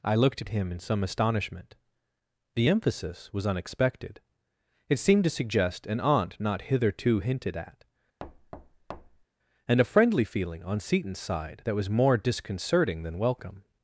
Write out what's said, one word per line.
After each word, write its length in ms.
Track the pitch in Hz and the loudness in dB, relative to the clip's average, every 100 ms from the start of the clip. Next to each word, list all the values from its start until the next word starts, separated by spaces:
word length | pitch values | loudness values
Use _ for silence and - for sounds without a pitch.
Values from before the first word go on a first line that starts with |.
I 120 | 104 | 2
looked 260 | 110 135 - | 4 4 2
at 80 | 110 | -4
him 220 | 104 92 | -2 -2
in 80 | 87 | -6
some 240 | - 107 | -2 -2
astonishment; 720 | 95 - 113 110 - 87 - - _ _ _ _ _ _ _ | 0 0 0 0 -4 -10 -16 -20 _ _ _ _ _ _ _
the 140 | - 120 | 0 2
emphasis 640 | 214 147 - 82 85 - | 4 0 -2 -8 -10 -8
was 140 | 101 101 | -4 -2
unexpected. 720 | 92 - - 127 - - - _ _ _ _ _ _ _ | -2 -6 -2 -2 -2 -16 -16 _ _ _ _ _ _ _
It 100 | 139 | 0
seemed 260 | - 202 | 4 4
to 60 | 175 | 4
suggest 560 | - 117 104 90 - - | 0 0 2 0 -2 -6
an 140 | 107 | -2
aunt 400 | 120 143 85 - | 2 2 0 -4
not 220 | 107 101 | -4 -4
hitherto 580 | - 131 113 - 120 107 | -2 0 0 2 2 2
hinted 360 | 98 131 95 85 | 0 -4 -4 -8
at, 280 | - _ _ _ _ _ - - _ - - _ _ - - _ _ _ _ _ - | -10 _ _ _ _ _ -18 -18 _ -20 -20 _ _ -16 -16 _ _ _ _ _ 0
and 120 | 123 | 2
a 60 | |
friendly 400 | 120 202 233 190 | 4 6 6 4
feeling 400 | 107 104 87 80 | 0 -2 -4 -6
on 160 | 82 107 | -4 -4
Seaton's 400 | - 190 95 92 | 0 -2 -2 -10
side 420 | - 87 78 78 | -6 -6 -6 -8
that 100 | - | -4
was 140 | 104 98 | -2 0
more 280 | 110 135 120 | 2 4 4
disconcerting 880 | 123 - - 95 - 175 135 80 | 0 -4 -6 -8 0 2 2 -2
than 160 | 80 85 | -6 -2
welcome. 460 | 117 127 - 101 _ _ | -2 -2 -10 -16 _ _